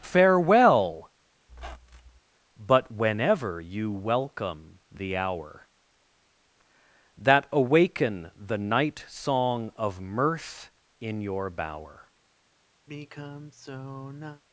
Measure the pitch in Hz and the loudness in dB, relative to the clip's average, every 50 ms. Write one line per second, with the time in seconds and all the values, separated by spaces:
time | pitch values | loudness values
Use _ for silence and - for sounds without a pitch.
0 | - - - 180 185 190 190 180 170 156 208 240 254 220 143 113 95 87 80 82 | -14 2 4 6 6 8 6 4 6 6 6 8 8 8 8 6 4 2 -2 -8
1 | - _ _ _ _ _ _ _ _ _ - - - - - - - _ - - | -14 _ _ _ _ _ _ _ _ _ -18 -16 -14 -14 -14 -16 -20 _ -20 -20
2 | _ - _ _ _ _ _ _ _ _ _ - 107 98 131 131 123 - 110 104 | _ -20 _ _ _ _ _ _ _ _ _ -18 2 4 4 4 4 0 -4 0
3 | 113 110 107 107 123 175 214 165 127 101 85 85 82 87 95 107 107 107 104 98 | 0 0 2 2 2 2 0 0 -2 -6 -6 -8 -10 -8 -6 -4 -4 -4 -4 -4
4 | 95 110 117 127 135 139 _ - 107 92 80 76 80 82 90 92 _ _ - 98 | -2 -2 0 0 -2 -4 _ -6 -6 -6 -6 -8 -14 -20 -20 _ _ _ -12 -10
5 | 98 95 92 92 92 95 92 85 76 76 - - - _ _ _ _ _ _ _ | -6 -4 -4 -4 -2 -4 -4 -6 -10 -14 -18 -20 -20 _ _ _ _ _ _ _
6 | _ _ _ _ _ _ _ _ _ _ _ _ _ _ _ _ _ _ _ _ | _ _ _ _ _ _ _ _ _ _ _ _ _ _ _ _ _ _ _ _
7 | _ _ _ - 104 135 139 143 - - - 147 127 120 147 165 175 185 _ - | _ _ _ -2 4 6 6 6 4 0 0 0 2 4 6 4 4 4 _ -2
8 | 143 113 104 90 82 82 _ - 104 98 113 101 101 104 113 123 147 151 - - | -2 -2 -2 -6 -10 -12 _ -18 -8 -6 -4 -4 -2 0 0 0 0 -2 -4 -10
9 | - - - - - 147 135 127 127 123 123 117 113 107 _ - 110 104 90 92 | -18 -16 -16 -8 -4 -2 0 0 0 -2 -2 -4 -6 -10 _ -4 -4 -4 -4 -6
10 | 92 95 101 117 135 156 165 156 - - - - - - _ _ _ _ _ _ | -10 -6 -4 -2 -2 -2 -2 -4 -10 -14 -16 -18 -20 -20 _ _ _ _ _ _
11 | 117 110 107 107 104 101 95 95 95 95 87 85 82 78 76 76 76 73 71 - | -8 -8 -6 -6 -6 -4 -4 -4 -6 -6 -6 -8 -8 -8 -8 -12 -14 -16 -20 -20
12 | - _ _ _ _ _ _ _ _ _ _ _ _ _ _ _ _ 147 147 147 | -20 _ _ _ _ _ _ _ _ _ _ _ _ _ _ _ _ -16 -16 -16
13 | 147 147 - 147 147 143 143 147 147 147 _ _ - 143 135 131 131 135 135 135 | -16 _ -16 -16 -14 -14 -14 -16 -16 -18 _ _ -16 -14 -14 -12 -12 -12 -14 -14
14 | 135 139 139 147 156 151 147 147 _ _ | -14 -14 -14 -14 -14 -14 -16 _ _ _